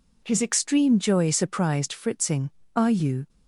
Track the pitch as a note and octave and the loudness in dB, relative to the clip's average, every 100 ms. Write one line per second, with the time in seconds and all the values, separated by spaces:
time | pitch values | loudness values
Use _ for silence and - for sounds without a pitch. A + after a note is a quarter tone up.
0 | _ _ - G#3+ A#3 - - C#4+ C#4+ A3 | _ _ -4 -2 0 -2 0 2 4 2
1 | G#3+ F#3+ D#3+ - - - E3+ C#3+ C#3+ - | 2 2 2 0 -2 0 0 0 -4 -6
2 | A#3 - - D3 C#3 - - - A3+ G#3 | -8 -6 -2 -2 -4 -10 -6 -2 0 2
3 | D3+ C3 C#3+ _ | 0 -2 -8 _